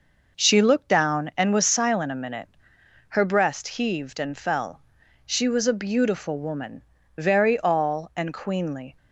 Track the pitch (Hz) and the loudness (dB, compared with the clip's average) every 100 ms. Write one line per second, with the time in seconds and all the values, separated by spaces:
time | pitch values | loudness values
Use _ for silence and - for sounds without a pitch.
0 | _ _ _ - - 208 220 285 _ 175 | _ _ _ 0 4 6 6 4 _ 2
1 | 156 151 151 - 190 208 202 - 233 220 | 4 0 -4 0 2 2 2 0 0 0
2 | 147 131 127 120 - _ _ _ _ _ | -2 -6 -6 -8 -12 _ _ _ _ _
3 | _ - 196 202 180 143 - - 240 165 | _ 0 2 2 2 -2 -10 -4 -2 -2
4 | 135 - 143 143 175 151 104 - _ _ | -6 -6 -6 -4 -2 -2 -4 -10 _ _
5 | _ _ - - 247 233 233 208 196 226 | _ _ -6 -2 0 2 0 -2 -2 0
6 | 247 185 - 147 151 147 117 113 _ _ | 0 0 -6 -6 -6 -6 -8 -14 _ _
7 | _ - 165 196 220 233 180 165 151 151 | _ -4 2 4 4 2 2 2 0 -2
8 | 160 - 165 - 202 185 170 139 131 _ | -6 -6 -6 -6 -4 -2 -2 -6 -12 _
9 | _ | _